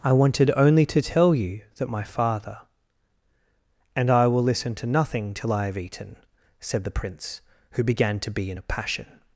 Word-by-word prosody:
I 130 - +3
wanted 135 +1 +5
only 150 +2 +6
to 150 - +2
tell 170 +4 +4
you 105 -4 -4
that 130 +2 -4
my 110 -3 -5
father" 115 -1 -3 1.3
"And 130 0 +1
I 120 -1 +6
will 120 +1 +3
listen 120 -1 0
to 115 - -8
nothing 120 -7 -1
till 115 +2 -4
I 105 -1 -1
have 100 0 -6
eaten," 90 -1 -11 0.4
said - - -4
the - - -6
Prince, - - -8 0.3
who 125 - -1
began 115 -3 +1
to 110 - -5
be 100 -2 -5
in 95 - -9
a 95 - -12
passion. - - -6
120 Hz, 185 wpm, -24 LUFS, 105-135 Hz, 1.3 s, only